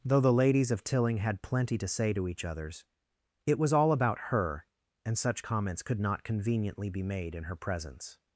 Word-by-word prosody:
Though 135 +1 +5
the 130 -2 +6
ladies 130 +1 +5
of 110 -5 -1
Tilling 120 -3 +1
had 105 -1 -2
plenty 125 -2 -1
to 95 - -5
say 110 +2 +1
to 95 -3 -2
each 90 0 -6
others, 80 -1 -8 0.6
it 150 +1 +3
was 155 -1 +3
all 155 +1 +6
about 125 -7 +2
her, 80 -5 -1 0.4
and 115 +1 -2
such 120 0 0
comments 100 -6 -3
could 125 -6 -3
not 105 0 -1
conveniently 105 -2 -2
be 95 0 -6
made 95 -3 -5
in 85 -1 -8
her 90 +2 -7
presence. 85 -6 -7
105 Hz, 200 wpm, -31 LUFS, 90-125 Hz, 0.6 s, the